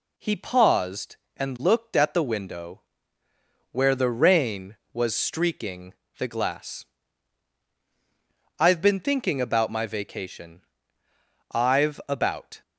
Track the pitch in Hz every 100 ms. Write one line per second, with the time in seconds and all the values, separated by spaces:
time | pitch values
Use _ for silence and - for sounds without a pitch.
0 | _ _ - 214 - 254 196 110 92 98
1 | - - _ _ 135 123 151 226 _ -
2 | 151 175 135 107 95 87 85 95 _ _
3 | _ _ _ _ _ _ _ 127 135 131
4 | 127 117 165 180 123 101 95 107 _ 117
5 | 117 - - - 170 - 104 90 92 _
6 | _ _ 127 113 98 85 - - - _
7 | _ _ _ _ _ _ _ _ _ _
8 | _ _ _ _ _ _ 170 170 196 196
9 | 277 277 196 139 123 113 107 110 110 104
10 | 101 107 95 - 85 85 _ _ _ _
11 | _ _ _ _ _ 117 123 135 151 147
12 | - 135 113 78 - - _